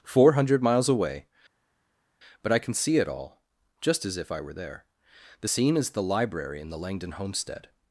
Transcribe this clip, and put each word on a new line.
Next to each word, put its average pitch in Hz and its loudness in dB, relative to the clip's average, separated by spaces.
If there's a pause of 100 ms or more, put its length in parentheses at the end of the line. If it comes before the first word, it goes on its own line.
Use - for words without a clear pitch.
Four 135 8
hundred 135 2
miles 123 4
away, 82 0 (1160)
but 98 0
I 117 4
can 117 -4
see 156 0
it 98 2
all, 69 -10 (400)
just 156 0
as 92 -4
if 82 -8
I 78 -6
were 73 -12
there. 78 -12 (560)
The 107 -6
scene 135 2
is 135 -2
the 104 -4
library 90 -2
in 78 -12
the 82 -10
Langdon 87 -8
homestead. - -8 (200)